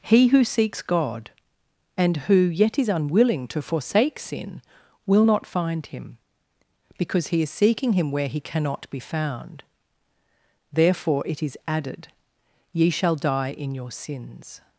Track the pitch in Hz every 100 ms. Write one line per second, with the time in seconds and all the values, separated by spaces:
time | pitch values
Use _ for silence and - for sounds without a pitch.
0 | - 233 247 269 240 - 220 - - 175
1 | 135 113 113 _ _ _ _ _ _ -
2 | 180 160 - 190 180 165 220 - 226 170
3 | 147 175 247 156 127 156 - 160 - 202
4 | 294 - - 135 - - _ _ _ _
5 | - 202 220 208 - 180 165 165 - 127
6 | 110 117 _ _ _ _ _ _ _ -
7 | 175 185 156 170 156 - 208 220 254 185
8 | 151 143 143 147 - 160 151 139 - 135
9 | - 160 151 123 123 147 _ _ _ _
10 | _ _ _ _ _ _ _ 143 165 185
11 | - 139 - - 147 - - 156 139 -
12 | - _ _ _ _ _ _ 165 170 -
13 | 180 156 151 135 135 - 139 135 123 -
14 | - 139 120 120 - - _